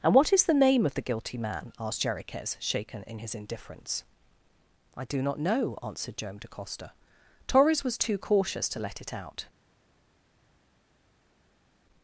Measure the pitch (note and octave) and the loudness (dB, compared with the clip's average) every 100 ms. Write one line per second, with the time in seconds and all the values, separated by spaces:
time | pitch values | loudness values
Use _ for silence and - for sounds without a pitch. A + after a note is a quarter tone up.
0 | D3+ A3+ D4+ F#4+ - C#4+ C4+ C4 E3 - | 8 6 6 4 6 6 6 6 4 0
1 | - A2+ - A#2+ A2 F2 B2 - A2 - | -2 -4 -4 -4 -4 -4 -8 -6 -6 -2
2 | B2+ F#2 - - - - - A#2 G#2+ G#2+ | -2 -2 -6 -8 -6 -6 -2 -4 -4 -10
3 | G2 A2 A2 G#2+ G#2 A2+ - - - - | -10 -10 -8 -8 -8 -10 -10 -14 -8 -8
4 | - _ _ _ _ _ _ _ _ - | -8 _ _ _ _ _ _ _ _ -12
5 | B2+ C3+ C#3 - D#3 B3 F#3+ - A2 - | -4 -2 -2 0 0 0 0 -4 -8 -8
6 | - G#2+ G#2 G2+ - - G2 - F2 _ | -8 -8 -8 -10 -12 -12 -10 -10 -14 _
7 | _ _ _ _ - B3+ D4 D#4 C4 - | _ _ _ _ 2 6 6 4 -2 -2
8 | - G3 - G#3 F#3+ G#2 G2 - G#2 - | -2 -2 4 2 2 -4 -4 -4 -6 -6
9 | - G#2+ E2+ - - _ _ _ _ _ | -10 -10 -10 -12 -14 _ _ _ _ _
10 | _ _ _ _ _ _ _ _ _ _ | _ _ _ _ _ _ _ _ _ _
11 | _ _ _ _ _ _ _ _ _ _ | _ _ _ _ _ _ _ _ _ _